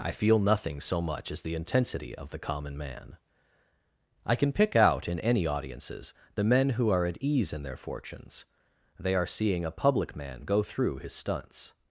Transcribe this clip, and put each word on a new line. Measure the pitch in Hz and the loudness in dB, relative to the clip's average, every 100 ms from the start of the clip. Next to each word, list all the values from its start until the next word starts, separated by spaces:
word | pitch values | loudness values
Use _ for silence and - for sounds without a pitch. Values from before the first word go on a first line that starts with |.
I | 85 | -6
feel | - 107 110 | 0 4 6
nothing | 101 104 - 71 | 6 2 0 -4
so | - 87 | -2 0
much | 82 76 - | 0 -4 -4
as | - | -6
the | 82 | -4
intensity | 80 82 131 123 - - | -4 0 2 2 -2 -6
of | - 76 | -10 -10
the | 76 | -8
common | - 73 71 | -4 -4 -4
man. | 71 71 64 - - _ _ _ _ _ _ _ _ _ _ | -6 -8 -8 -14 -20 _ _ _ _ _ _ _ _ _ _
I | - | -2
can | 117 143 | 2 2
pick | 135 214 | 2 2
out | 113 98 69 - | 6 6 4 -2
in | 87 | -2
any | 117 120 | 2 2
audiences | 82 73 67 60 - 52 - - _ | 2 -2 -4 -8 -8 -8 -10 -12 _
the | - | 0
men | 104 127 139 | 4 4 4
who | 117 113 | 2 2
are | 90 | 4
at | 87 85 | 2 0
ease | 143 143 - | 0 2 0
in | 78 | -2
their | 69 65 | -6 -8
fortunes: | - 60 - - - - - _ _ _ _ - | -8 -8 -10 -14 -10 -12 -12 _ _ _ _ -4
they | 90 | 0
are | 95 85 | 2 2
seeing | - 107 87 | 2 2 2
a | 82 | -2
public | - 139 127 85 | 2 2 2 -2
man | 78 71 64 | -4 -8 -8
go | 73 101 | 0 2
through | 104 - 113 67 | 2 -2 -2 -2
his | - | -6
stunts. | - - 80 - - - _ _ | -4 -2 -4 -6 -10 -10 _ _